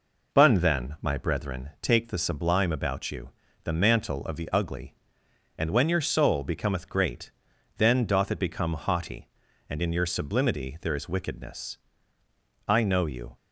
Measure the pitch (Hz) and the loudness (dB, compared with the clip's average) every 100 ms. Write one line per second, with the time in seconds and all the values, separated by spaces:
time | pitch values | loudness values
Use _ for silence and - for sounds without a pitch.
0 | _ _ _ 135 151 92 85 69 64 73 | _ _ _ 6 8 8 4 2 -4 -4
1 | 73 69 78 71 73 65 67 - - 117 | -2 -2 0 -2 -2 -6 -8 -8 2 2
2 | 117 92 - 73 85 92 92 76 73 69 | 2 -4 -4 -2 2 2 2 0 -2 -4
3 | - 67 57 _ _ _ - 82 104 117 | -8 -8 -10 _ _ _ -4 2 2 2
4 | - 69 - 76 82 101 92 62 71 _ | 0 -4 -4 -6 -2 -2 -2 -8 -10 _
5 | _ _ _ _ _ - 82 104 156 170 | _ _ _ _ _ -6 0 0 2 0
6 | 139 - 143 76 69 82 107 92 - 95 | 0 2 2 2 -2 -2 -2 -2 -2 0
7 | 85 62 - _ _ _ _ - 110 127 | 0 -2 -16 _ _ _ _ 0 2 4
8 | 107 98 98 90 87 - 85 78 - 87 | 2 2 2 -2 -2 -2 -2 -2 0 -2
9 | - 57 - _ _ _ _ 76 85 85 | -2 -12 -14 _ _ _ _ -2 0 0
10 | 87 - 76 107 139 76 67 73 85 71 | 0 -2 -2 0 0 -2 -6 -6 -4 -4
11 | - 92 - 62 57 - - - _ _ | -2 -4 -4 -8 -12 -12 -14 -14 _ _
12 | _ _ _ _ _ _ - 110 107 92 | _ _ _ _ _ _ 0 2 4 2
13 | 80 60 60 - _ | 0 -4 -10 -14 _